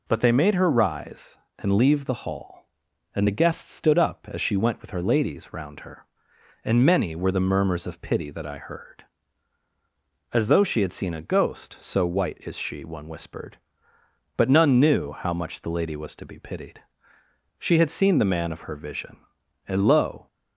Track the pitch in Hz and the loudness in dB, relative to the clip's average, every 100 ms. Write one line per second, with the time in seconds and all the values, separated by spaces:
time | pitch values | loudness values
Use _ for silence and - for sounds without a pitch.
0 | _ 113 123 120 185 190 185 120 98 76 | _ 2 4 4 2 2 2 2 2 -2
1 | - - - - _ - 101 98 131 147 | -10 -16 -20 -20 _ -6 0 4 4 2
2 | 139 123 - 71 - - _ _ _ _ | -2 -6 -6 -10 -12 -20 _ _ _ _
3 | _ - 101 107 165 160 - - 156 151 | _ 0 0 2 0 0 -12 0 2 4
4 | 131 82 - 85 - 98 113 110 - 90 | 0 -4 -10 -6 -2 0 0 -2 -8 -4
5 | 92 143 110 71 - 82 73 73 - - | 0 0 0 -6 -10 -10 -10 -12 -16 -18
6 | _ _ _ _ _ _ - 120 135 180 | _ _ _ _ _ _ 0 4 4 4
7 | 92 80 95 92 92 95 98 87 - - | 0 0 0 2 2 2 2 0 -4 -10
8 | - 110 73 73 76 71 - 82 - - | -4 -2 -2 -8 -10 -10 -12 -14 -14 -20
9 | _ _ _ _ _ _ _ _ _ _ | _ _ _ _ _ _ _ _ _ _
10 | _ _ _ 120 107 160 202 123 92 - | _ _ _ 0 4 2 4 0 0 -2
11 | 90 82 80 196 139 - - - - 101 | -4 -4 -2 0 0 -4 -16 -12 -4 0
12 | 87 90 87 - - 82 - 76 80 80 | 0 0 -2 -4 -12 -8 -8 -8 -10 -12
13 | 78 80 - - - - _ _ _ _ | -10 -12 -12 -12 -14 -16 _ _ _ _
14 | _ _ _ - 120 151 160 127 151 113 | _ _ _ 0 4 6 6 6 6 2
15 | 71 - 92 85 80 - 85 85 82 76 | -2 -4 -4 -2 -4 -6 -4 -2 -4 -6
16 | 76 - 76 73 - 85 73 - _ _ | -8 -12 -14 -14 -10 -10 -10 -18 _ _
17 | _ _ _ _ _ _ - 165 165 - | _ _ _ _ _ _ 0 2 2 2
18 | 196 160 101 87 85 80 - 76 76 73 | 2 4 2 2 -2 -4 -8 -10 -8 -10
19 | - - _ _ _ _ - 98 104 151 | -12 -20 _ _ _ _ -4 2 4 4
20 | 90 87 - _ _ | 2 -8 -20 _ _